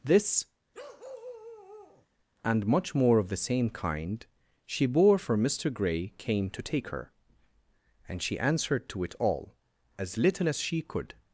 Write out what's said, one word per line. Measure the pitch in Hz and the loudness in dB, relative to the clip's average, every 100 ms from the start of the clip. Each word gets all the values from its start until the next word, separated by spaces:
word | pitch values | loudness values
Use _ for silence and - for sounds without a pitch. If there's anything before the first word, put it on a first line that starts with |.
This, | 127 196 202 - - _ _ - 571 - 508 508 494 466 453 440 381 427 381 - _ _ _ _ | 6 4 6 -2 -4 _ _ -18 -18 -16 -14 -14 -14 -14 -16 -18 -18 -18 -20 -20 _ _ _ _
and | 113 113 101 | 0 0 2
much | 156 - 139 | 2 2 2
more | 127 113 | 6 6
of | 92 | 4
the | 95 | -4
same | - 127 117 | -2 0 0
kind, | - 87 78 82 110 - _ _ _ | -2 -4 -2 -4 -6 -10 _ _ _
she | - - 135 | -12 -2 2
bore | 139 202 196 | 6 6 6
for | - 107 | 2 2
Mister | 120 - 156 | 2 0 -4
Grey | 117 95 82 92 - | 0 0 0 -4 -8
came | - 104 95 | -2 0 0
to | - | -4
take | - 147 - | -4 -4 -4
her, | 65 - _ _ _ _ _ _ _ _ _ - | -10 -10 _ _ _ _ _ _ _ _ _ -10
and | 92 | -6
she | - 104 | -4 -2
answered | 127 160 - 135 - | 0 0 0 -4 -4
to | 101 | -6
it | 87 - | -6 0
all | 113 80 - _ _ _ _ - | 0 0 -6 _ _ _ _ -8
as | 92 110 | -6 2
little | 165 185 170 | 0 2 -2
as | 143 | -2
she | - 165 | -4 -4
could. | - 87 - - _ | -4 -6 -6 -14 _